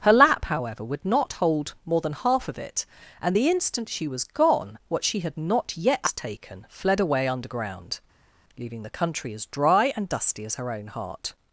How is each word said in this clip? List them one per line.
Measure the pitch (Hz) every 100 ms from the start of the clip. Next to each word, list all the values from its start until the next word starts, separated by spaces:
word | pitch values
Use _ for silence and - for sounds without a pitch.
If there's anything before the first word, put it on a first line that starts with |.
Her | 208
lap, | 233 302 -
however, | - 147 120 107
would | 113 143
not | 185 254 -
hold | - 170 156 147 -
more | - 165
than | 156
half | 147 247 254 214
of | -
it; | - - - - - -
and | 180
the | 190 277
instant | 359 - - 226
she | - 156
was | 127 -
gone, | - 320 226 101 110 _
what | 170
she | - 214
had | 165 156
not | 160 233 - -
yet | 170 185 -
taken | - 117 110 - 92 -
fled | - 190 190
away | 180 135 131
underground, | 127 123 120 104 92 90 - _ _ _ _ _ -
leaving | 120 117
the | 107
country | - 170 156 123
as | 107 -
dry | - 147 190 262 220
and | 196
dusty | 123 - -
as | 107 -
her | 123
own | 110 104
heart. | 117 92 - - - _